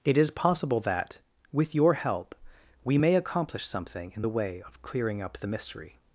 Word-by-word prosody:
It 140 -1 +4
is 155 0 +6
possible 170 -9 +2
that, - - -2 0.3
with 155 +2 0
your 160 +3 +7
help, 140 - -3 0.5
we 135 +3 +3
may 160 +5 +6
accomplish 175 -3 -1
something 90 -1 -6
in 105 - -7
the 115 +1 -1
way 100 -5 -3
of - - -19
clearing 110 -6 -3
up 90 - -9
the 105 - -6
mystery. 105 - -7
130 Hz, 185 wpm, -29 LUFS, 105-155 Hz, 0.5 s, your